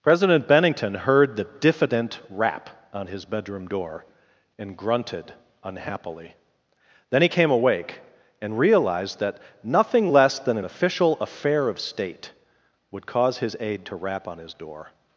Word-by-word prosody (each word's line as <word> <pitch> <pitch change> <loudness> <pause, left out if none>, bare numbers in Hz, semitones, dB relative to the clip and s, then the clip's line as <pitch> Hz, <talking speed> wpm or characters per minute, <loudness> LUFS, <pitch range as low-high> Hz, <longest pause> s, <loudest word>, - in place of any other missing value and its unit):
President 165 - +4
Bennington 145 - +4
heard 135 +7 +3
the - - -5
diffident 125 -8 +1
rap - - -3 0.2
on 100 -1 -9
his 95 +1 -11
bedroom 100 -3 -8
door 90 -5 -8 0.5
and 100 -2 -12
grunted 115 +5 -4 0.3
unhappily. 85 0 -11 0.8
Then - - +3
he 175 - +6
came 170 -4 +3
awake 120 -8 +1 0.4
and 105 +1 -7
realized 215 - +2
that - - -4 0.2
nothing 220 -2 +2
less 135 -1 +5
than 125 -4 -1
an 100 -3 -5
official 175 - 0
Affair 145 -1 -1
of - - -5
State - - -7 0.6
would 100 - -14
cause 125 0 0
his 115 - -4
Aide 105 -4 -6
to - - -10
rap 95 -1 -7
on 85 -2 -11
his 80 0 -15
door. 80 0 -16
115 Hz, 145 wpm, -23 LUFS, 95-145 Hz, 0.8 s, he